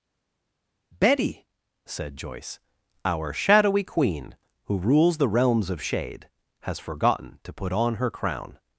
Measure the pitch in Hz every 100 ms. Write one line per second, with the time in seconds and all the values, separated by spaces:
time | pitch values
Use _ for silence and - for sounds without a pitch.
0 | _ _ _ _ _ _ _ _ _ _
1 | 214 277 156 - _ _ _ _ - -
2 | 76 69 71 62 - - _ _ _ _
3 | 95 85 151 143 - 208 208 196 196 -
4 | 123 76 57 - _ _ - 98 95 147
5 | 175 156 131 110 127 117 90 87 - 101
6 | 67 55 - _ _ _ - - - 78
7 | 113 - 60 - - - 92 95 117 107
8 | 123 - 98 65 50 - _